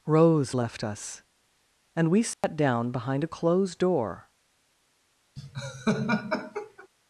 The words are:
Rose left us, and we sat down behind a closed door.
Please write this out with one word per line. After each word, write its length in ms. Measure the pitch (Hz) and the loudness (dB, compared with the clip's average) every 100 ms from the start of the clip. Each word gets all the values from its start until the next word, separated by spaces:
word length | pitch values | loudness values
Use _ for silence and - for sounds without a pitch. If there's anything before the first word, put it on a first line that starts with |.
| - | 4
Rose 480 | 156 165 160 131 | 6 6 6 0
left 280 | 127 117 - | -2 -4 -4
us, 420 | 110 104 - - _ _ _ _ _ _ _ | -8 -8 -12 -16 _ _ _ _ _ _ _
and 160 | - 165 | 0 4
we 140 | 202 | 4
sat 320 | 226 - - | 2 -2 -4
down 360 | 151 147 117 120 | 0 2 2 0
behind 340 | 127 120 135 | -4 -2 -2
a 40 | 151 | -2
closed 500 | - 165 180 196 - | -2 2 2 0 0
door. 500 | 185 165 104 87 - _ _ _ _ _ _ _ _ _ _ - - - - - 220 214 - 214 - 311 - 415 - - - _ | 0 2 -2 -6 -16 _ _ _ _ _ _ _ _ _ _ -18 -16 -14 -14 -4 -2 -2 0 -2 -2 -8 -8 -12 -14 -20 -20 _